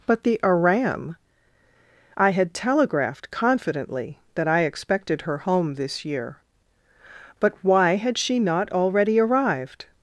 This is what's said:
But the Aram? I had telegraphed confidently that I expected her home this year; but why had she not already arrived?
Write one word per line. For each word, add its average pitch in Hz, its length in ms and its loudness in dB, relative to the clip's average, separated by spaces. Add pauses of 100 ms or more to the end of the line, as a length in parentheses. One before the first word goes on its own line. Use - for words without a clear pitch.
But 226 160 0
the 233 200 2
Aram? 175 720 0 (1000)
I 196 140 4
had 180 240 0
telegraphed 220 800 -2
confidently 147 840 -4 (160)
that 165 120 -2
I 160 140 2
expected 170 640 -2
her 147 160 -6
home 180 360 -2
this 135 300 -8
year; 139 340 -6 (1000)
but 214 220 2
why 190 340 4
had 233 200 -2
she 247 220 -2
not 185 320 0
already 202 480 2
arrived? 226 680 -2 (160)